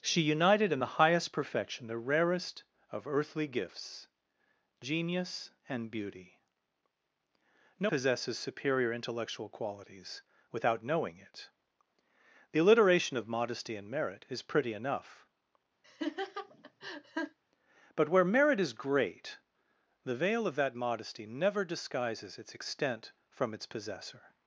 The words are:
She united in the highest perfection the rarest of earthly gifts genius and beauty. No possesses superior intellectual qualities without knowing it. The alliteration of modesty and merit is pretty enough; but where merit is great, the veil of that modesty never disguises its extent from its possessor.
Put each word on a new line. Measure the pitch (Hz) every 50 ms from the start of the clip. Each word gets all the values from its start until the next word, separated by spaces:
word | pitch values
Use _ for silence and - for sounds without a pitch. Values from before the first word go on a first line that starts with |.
| -
She | - - 180
united | 156 151 151 156 170 185 208 208 214 190 151
in | 131
the | 123 - -
highest | - 156 160 170 175 - - -
perfection | 156 135 - - 117 101 - - - 117
the | 110 117
rarest | 117 117 127 143 160 170 170 180 180 180 - - - - _ _ _ _ _
of | - 107 98
earthly | 139 147 143 151 - - 156 156
gifts | 143 123 117 92 82 - - - - - - - _ _ _ _ _ _ _ _ _ _ _ _ _ _ _
genius | - 127 156 165 170 170 180 180 180 180 - - - - _ _ _
and | - 139 120 113 110
beauty. | 117 110 101 101 90 92 90 90 _ _ _ _ _ _ _ _ _ _ _ _ _ _ _ _ _ _ _ _ _ _ _ _ _ _ _ _ _ _
No | 185
possesses | - 165 135 123 135 123 - - 131 113
superior | - - 135 - - - 139 135 131 123 117
intellectual | 117 120 117 - 117 117 113 - - - 110 101
qualities | - - 120 104 101 101 98 - - 98 90 - - - _ _ _ _ _ _
without | - 113 - 123 117 113
knowing | 113 123 160 170 131 90 82
it. | 90 - - - - - - _ _ _ _ _ _ _ _ _ _ _ _ _ _ _ _ _ - - _
The | - 156
alliteration | 165 196 226 233 214 185 180 175 - - 139
of | 123 107 110
modesty | 117 117 120 117 120 - - - 113
and | 101 101 101
merit | 123 151 143 98 95 110 - _
is | 131 117
pretty | - - - 156 - 120
enough; | 107 101 117 139 127 92 - - - - - _ _ _ _ _ _ _ _ _ _ _ _ - - _ 311 302 - 370 392 - - 392 381 - - - - - _ _ - - 339 294 - - - 320 311 - _ _ _ _ _ _ _ _ _ _ _ _ _
but | - 156 147
where | 175 185 180
merit | 180 208 262 285 302 269 196
is | 185 139
great, | 117 - - 135 139 139 120 90 - - - - - - _ _ _ _ _ _ _ _ _ _ _ _ _
the | 131 120
veil | 123 160 196 226 233 220
of | 185 131
that | 147 139 131 120
modesty | 120 123 120 117 110 110 - - - 107
never | 107 113 131 170 202 196 208 196
disguises | 160 170 - - - - 135 123 117 110 - - 95 - -
its | 113 - -
extent | - - - - - 151 135 120 110 - - _ _ _ _
from | _ - 131 113
its | 107 101 -
possessor. | - - 117 101 104 95 85 - - - - - - _ _ _